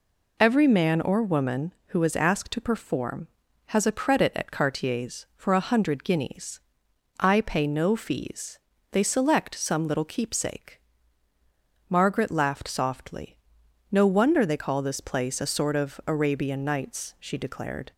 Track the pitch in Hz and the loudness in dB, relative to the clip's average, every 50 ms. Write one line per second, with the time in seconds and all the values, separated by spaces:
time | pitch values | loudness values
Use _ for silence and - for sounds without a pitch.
0 | _ _ _ _ _ _ _ _ 214 226 240 285 302 277 220 185 160 160 160 160 | _ _ _ _ _ _ _ _ 4 6 6 6 6 6 6 6 6 4 2 2
1 | - - 190 220 233 190 165 147 135 127 123 131 147 175 _ _ _ _ - 180 | 2 2 0 0 0 0 0 0 0 0 -2 -2 -4 -6 _ _ _ _ 0 0
2 | 165 160 - - 156 170 196 - - - - 233 - - 226 - - - 170 131 | 0 2 2 2 2 2 0 0 -4 -8 -10 -6 -4 -4 -4 -4 -4 -6 -4 -4
3 | 120 120 - 143 165 _ _ _ _ _ _ _ _ - - 214 202 220 - - | -4 -4 -6 -8 -12 _ _ _ _ _ _ _ _ 0 0 2 2 2 -2 0
4 | - - 277 262 180 - - - - - - - 156 139 - - - 131 123 120 | 0 2 4 4 4 2 2 -4 -8 -8 -2 0 0 0 0 -2 -2 -2 -2 -2
5 | 123 120 - - - _ _ _ - 202 190 190 185 - 247 226 185 165 147 139 | -4 -8 -10 -16 -18 _ _ _ 0 2 2 2 2 2 2 2 2 2 -2 -2
6 | - - 185 160 123 - - - - - - - _ _ _ _ _ _ _ _ | 0 0 0 0 0 -4 -8 -14 -14 -14 -14 -16 _ _ _ _ _ _ _ _
7 | _ _ _ - - 185 196 214 220 - - 165 147 147 147 151 160 190 226 214 | _ _ _ 0 2 4 4 2 2 0 -2 0 0 0 0 0 2 2 0 0
8 | - - 139 113 - - - - - - - _ _ _ _ _ _ _ - 190 | -2 -4 -4 -4 -4 -10 -12 -12 -14 -14 -16 _ _ _ _ _ _ _ -2 0
9 | 202 - - 262 262 294 311 233 - - - - - - 180 156 160 156 151 156 | 0 0 0 0 2 2 2 2 0 -4 -10 -10 -4 -2 -2 -2 0 -2 -2 -2
10 | 156 - - - 226 - - - - - - - _ - - _ _ _ _ _ | -4 -4 -4 -6 -4 -4 -4 -6 -6 -6 -8 -10 _ -20 -20 _ _ _ _ _
11 | _ _ _ _ _ _ _ _ _ _ _ _ _ _ _ _ _ _ 180 175 | _ _ _ _ _ _ _ _ _ _ _ _ _ _ _ _ _ _ 2 4
12 | 185 202 196 226 220 - 165 160 143 139 139 - - - - - 127 131 127 - | 4 4 2 0 -2 0 0 0 0 0 -2 -6 -10 -8 -4 -2 -2 -2 -2 -6
13 | - - - - - - _ _ _ _ _ _ _ _ _ _ _ _ 196 196 | -14 -14 -12 -12 -14 -14 _ _ _ _ _ _ _ _ _ _ _ _ 2 4
14 | 202 202 180 202 226 285 339 330 220 156 151 147 - - 135 139 135 139 135 - | 4 4 4 4 4 4 4 4 4 2 0 -2 -2 -4 -2 -2 -2 -2 -4 -6
15 | - - - 135 127 127 131 - 131 - - - 151 147 147 147 143 135 - - | -8 -6 -4 -2 -2 -2 -4 -6 -6 -4 -2 -2 -2 0 0 -2 -2 -4 -6 -10
16 | - - 160 147 151 143 143 131 143 135 135 135 139 147 147 139 131 - - - | -6 -4 -2 0 0 0 0 -2 -4 -4 -4 -4 -4 -4 -4 -4 -6 -8 -10 -12
17 | - - - _ - - - 135 - 131 - - - - 65 - 135 - _ | -12 -12 -14 _ -10 -10 -8 -8 -8 -8 -8 -10 -8 -8 -8 -8 -10 -12 _